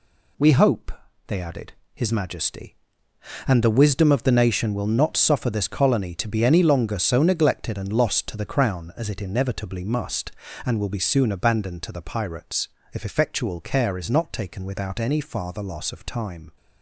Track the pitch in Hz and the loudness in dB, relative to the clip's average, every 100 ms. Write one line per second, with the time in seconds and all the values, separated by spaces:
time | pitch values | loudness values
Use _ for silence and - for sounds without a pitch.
0 | _ _ _ _ 151 135 196 117 - - | _ _ _ _ 4 6 4 2 -4 -8
1 | _ _ - 98 87 - - _ _ - | _ _ -8 -6 -6 -10 -14 _ _ -6
2 | 110 107 92 - - - - _ _ _ | -2 -2 -2 -6 -8 -8 -16 _ _ _
3 | _ _ - - - 127 113 110 147 135 | _ _ -18 -6 2 4 4 6 4 6
4 | 156 139 - 120 120 - 110 101 104 113 | 4 4 4 4 4 2 -2 -2 0 2
5 | 151 - - 147 127 107 - - 139 117 | 2 0 0 0 0 -2 -4 0 2 2
6 | 92 85 104 110 120 165 165 139 110 98 | -2 -6 -4 0 4 6 6 4 2 -2
7 | - 127 165 165 147 - - 98 98 107 | 2 2 4 4 2 2 -4 -4 -2 0
8 | 113 - - 104 104 - 123 90 82 - | 0 0 -6 -8 -4 0 0 0 -8 -8
9 | 107 101 98 104 131 - 92 92 92 120 | -6 -4 -2 0 0 -4 -6 -6 -2 -2
10 | - - - - - - 131 113 101 95 | -4 -8 -10 -16 -18 -6 -2 0 0 -2
11 | - 139 120 95 117 113 95 87 - 85 | 0 2 2 2 2 2 -2 -8 -8 -10
12 | - 117 101 82 _ - - _ _ - | -6 -4 -4 -6 _ -8 -8 _ _ -8
13 | - - 156 - 110 87 - 139 113 92 | -4 0 0 0 -4 -4 -2 0 0 -2
14 | 85 135 170 - 95 - 95 98 98 98 | 0 0 0 -8 -8 -6 -6 -4 -4 -2
15 | 117 151 - 107 90 98 98 78 - - | -2 -2 -2 -6 -4 -6 -6 -6 -8 -10
16 | - 120 107 87 80 _ _ _ | -8 -6 -6 -8 -14 _ _ _